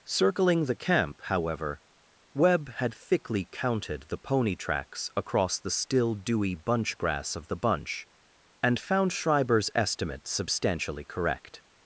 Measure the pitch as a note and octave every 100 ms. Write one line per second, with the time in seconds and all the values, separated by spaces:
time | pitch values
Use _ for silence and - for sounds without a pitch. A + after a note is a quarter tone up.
0 | - - F#3+ F#3+ F#3 E3+ C#3 A#2 - E3+
1 | D#2 - - F#2+ E2 D#2 D#2 D2 _ _
2 | _ _ _ C3+ F3 F3 C#3+ - B2 -
3 | - F3+ - G#2+ F#2 - B2+ A2+ - D2
4 | - - - C3+ A2+ F2+ - D2 C2+ -
5 | - - - A2 F#2 - F#2+ - - C3
6 | A#2 G#2+ F#2+ A2+ G2 E2+ A2+ A#2+ G#2+ -
7 | E2+ D2 - E2+ D#2 F2+ A#2 E2 D#2 -
8 | - _ _ _ _ _ B2 B2 - F#3+
9 | F#3+ - D#3+ C#3+ B2 A2+ - - G#2 -
10 | E2+ C2+ - - F2 - F2 E2+ - D2
11 | D2 - E2+ C2+ - - _ _